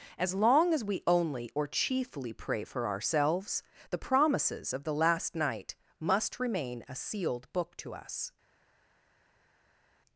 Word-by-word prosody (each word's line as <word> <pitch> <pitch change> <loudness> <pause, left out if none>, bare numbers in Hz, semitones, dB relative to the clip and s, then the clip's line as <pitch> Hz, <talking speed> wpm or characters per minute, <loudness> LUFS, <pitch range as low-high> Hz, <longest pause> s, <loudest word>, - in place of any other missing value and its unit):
As 180 +1 0
long 265 - +6
as 300 -7 +1
we 200 -3 -3
only 155 -9 +2
or 150 0 0
chiefly 155 - -1
pray 105 - -3
for 120 -2 -3
ourselves, 150 - +1 0.3
the - - -2
promises 280 +3 +2
of 135 +2 -5
the 155 - -2
last 165 +3 +2
night 150 -8 -2 0.2
must 190 +9 +1
remain 155 - -2
a - - -9
sealed 130 - -3
book 175 -1 -3
to - - -8
us. - - -5
170 Hz, 135 wpm, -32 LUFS, 135-210 Hz, 0.3 s, long